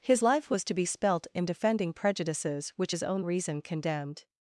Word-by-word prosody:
His 255 -3 +5
life 275 +6 +4
was 190 - +1
to 215 - -2
be 180 -2 +1
spelt 175 -3 +1
in 180 - -1
defending 190 +1 +1
prejudices 165 -6 -1
which 185 -1 -1
his 175 -2 -1
own 190 0 -1
reason 175 -4 -2
condemned. 155 -3 -4
180 Hz, 190 wpm, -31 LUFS, 160-200 Hz, -, His